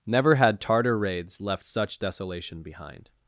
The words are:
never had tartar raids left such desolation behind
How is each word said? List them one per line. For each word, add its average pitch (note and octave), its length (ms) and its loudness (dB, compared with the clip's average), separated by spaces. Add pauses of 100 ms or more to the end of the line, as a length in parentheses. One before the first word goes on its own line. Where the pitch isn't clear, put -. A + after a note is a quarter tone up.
never C3+ 300 4
had A2+ 240 4
tartar A#2 380 2
raids F2+ 420 -4
left G2 260 -4
such - 360 -4
desolation F2 640 -8
behind D2+ 480 -16 (160)